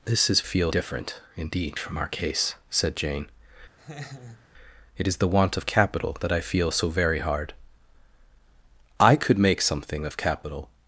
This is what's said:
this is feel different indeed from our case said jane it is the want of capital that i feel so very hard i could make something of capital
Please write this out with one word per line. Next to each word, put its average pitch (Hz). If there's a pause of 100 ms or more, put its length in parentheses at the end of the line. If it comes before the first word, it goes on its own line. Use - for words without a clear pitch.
this -
is 98
feel 85
different - (160)
indeed 85
from -
our 78
case - (140)
said -
jane 71 (1700)
it -
is 95
the 95
want 95
of -
capital -
that 87
i 85
feel 85
so -
very 80
hard 76 (1500)
i 113
could 139
make 98
something 76
of -
capital 73 (180)